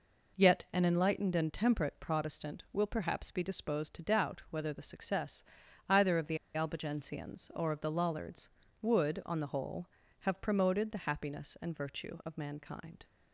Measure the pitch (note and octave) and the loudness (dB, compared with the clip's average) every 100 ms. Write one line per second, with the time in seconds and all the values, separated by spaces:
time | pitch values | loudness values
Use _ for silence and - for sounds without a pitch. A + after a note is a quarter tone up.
0 | _ _ _ - F#3 - - F3+ F3 F3 | _ _ _ 6 6 6 0 2 4 4
1 | F#3 - G3 E3+ D#3 - A#3 A#3 D3+ - | 4 2 0 2 0 2 2 4 0 -4
2 | - D#3 D#3 - D3+ D3 - G3 G#3 A3+ | -2 0 0 -4 -8 -10 -6 -2 0 0
3 | E3 - - - F3 - - D3 D#3 - | 0 -2 -2 -2 -2 -2 -2 -2 -2 -4
4 | D#3+ G#3+ D3+ - - D#3 D3+ C#3+ - - | 0 2 2 -4 -6 -4 -4 -4 -10 -10
5 | - F#3+ D3+ - - - - - - G3 | -2 -2 -2 -10 -14 -20 -20 -20 4 4
6 | G3 E3+ D3+ D#3+ _ D#3 D#3+ E3 D3+ D3 | 6 4 2 -4 _ -2 -2 -2 -4 -4
7 | - - - - - - E3 D3+ D#3+ D#3+ | -4 -8 -8 -8 -8 -2 -2 0 -2 0
8 | F3 D#3 - - - _ _ _ G#3+ A3+ | 0 -2 -6 -10 -14 _ _ _ 2 4
9 | D3 F3+ - E3 D3 C#3 - E3+ F3 _ | 4 0 -2 -2 0 -2 -2 -6 -10 _
10 | _ _ - F#3 - G3+ F#3 F#3 A3 F#3+ | _ _ -2 0 0 4 4 4 0 -4
11 | - D3 D3 D3 D3 - E3+ D#3+ C#3 - | -4 -2 -4 -6 -10 -8 -6 -4 -6 -6
12 | - D#3+ D#3+ D#3 D3 C#3+ - E3 D#3+ E3 | -10 -8 -8 -6 -6 -8 -10 -12 -12 -18
13 | - _ _ | -20 _ _